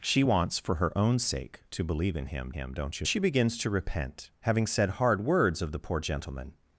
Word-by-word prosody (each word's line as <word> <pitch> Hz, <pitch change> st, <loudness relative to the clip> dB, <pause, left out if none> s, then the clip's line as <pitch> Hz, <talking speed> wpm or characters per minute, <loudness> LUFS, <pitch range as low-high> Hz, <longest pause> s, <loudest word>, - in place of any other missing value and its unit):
She 135 Hz, -, +4 dB
wants 95 Hz, -11 st, +3 dB
for -, -, -2 dB
her -, -, 0 dB
own 115 Hz, +5 st, +4 dB
sake 120 Hz, 0 st, -3 dB
to -, -, -3 dB
believe 85 Hz, +4 st, -1 dB
in 70 Hz, -4 st, -5 dB
him 65 Hz, -2 st, -7 dB
him, 65 Hz, 0 st, -8 dB
don't 70 Hz, +3 st, -6 dB
you -, -, -3 dB
she 220 Hz, -, +2 dB
begins 125 Hz, -, +3 dB
to 115 Hz, -, -1 dB
repent 85 Hz, -8 st, -4 dB
having 115 Hz, 0 st, +2 dB
said 100 Hz, -2 st, +2 dB
hard 110 Hz, -2 st, +2 dB
words 160 Hz, -, +3 dB
of 80 Hz, -4 st, -4 dB
the -, -, -5 dB
poor -, -, -3 dB
gentleman. 65 Hz, -1 st, -6 dB
100 Hz, 220 wpm, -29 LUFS, 75-120 Hz, -, She